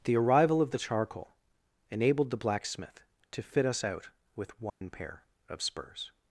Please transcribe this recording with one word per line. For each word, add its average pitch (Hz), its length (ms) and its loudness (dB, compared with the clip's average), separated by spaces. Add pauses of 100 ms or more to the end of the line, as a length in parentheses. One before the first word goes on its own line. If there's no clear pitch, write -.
The 120 140 2
arrival 156 460 6
of 131 80 0
the 127 80 -4
charcoal - 560 -4 (560)
enabled 131 400 2
the 123 60 -2
blacksmith - 640 -4 (280)
to - 120 -8
fit 135 240 0
us 123 160 -2
out 95 260 -4 (260)
with - 240 -10
one 101 300 -10
pair 80 360 -12 (220)
of 82 140 -10
spurs. - 500 -8 (180)